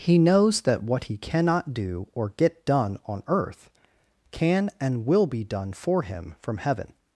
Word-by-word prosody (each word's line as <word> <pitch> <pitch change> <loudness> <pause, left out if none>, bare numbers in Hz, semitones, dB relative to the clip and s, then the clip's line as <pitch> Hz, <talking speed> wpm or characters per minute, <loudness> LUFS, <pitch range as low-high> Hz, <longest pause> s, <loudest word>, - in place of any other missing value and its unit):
He 175 -1 +6
knows 200 +6 +6
that 125 -5 +1
what 125 +4 -2
he 110 - -7
cannot 165 +4 0
do 95 -3 -6
or 110 -4 -3
get 165 +9 0
done 130 -9 +1
on 100 -2 -7
earth, - - -2 0.6
can 185 +5 +1
and 130 -4 -2
will 190 +8 +5
be 120 -5 -5
done 100 -2 -6
for 180 - 0
him 90 - -11
from - - -5
heaven. - - -3
130 Hz, 175 wpm, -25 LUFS, 105-170 Hz, 0.6 s, He